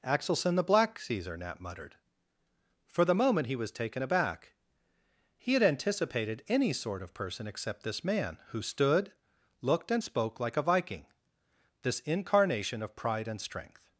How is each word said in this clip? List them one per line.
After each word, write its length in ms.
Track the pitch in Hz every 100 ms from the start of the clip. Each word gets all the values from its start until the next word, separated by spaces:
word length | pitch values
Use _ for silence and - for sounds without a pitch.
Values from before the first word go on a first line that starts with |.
"Axelson 520 | 123 147 - 170 180
the 80 | 180
Black 360 | 175 208 220 -
Caesar," 380 | - 107 87 85
Nat 220 | 87 85
muttered. 380 | 90 85 73 - _ _ _ _ _ _ _ _ _
For 180 | -
the 100 | 170
moment 320 | 185 269 196 123
he 80 |
was 160 | 131 110
taken 320 | - 113 127
aback. 520 | 135 180 120 82 - _ _ _ _ _ _ _ _ _
He 160 | -
had 80 | 262
anticipated 800 | 202 143 202 202 - 120 110 110 -
any 240 | 135 135
sort 300 | - 117 95
of 140 | 92
person 320 | - 95 - 107
except 360 | - - -
this 220 | 113 -
man, 380 | - 214 101 78 -
who 140 | 113
stood, 500 | - - 139 160 202 _ _ _ _ _
looked, 300 | 120 165 -
and 140 | 233
spoke 380 | - - 113 -
like 160 | 120 151
a 60 |
Viking, 460 | 147 180 175 87 - _ _ _ _ _ _ _
this 180 | - -
incarnation 800 | - 175 185 202 196 113 101 113
of 140 | 107 -
pride 320 | 117 110 110
and 140 | 110
strength. 500 | - - - - _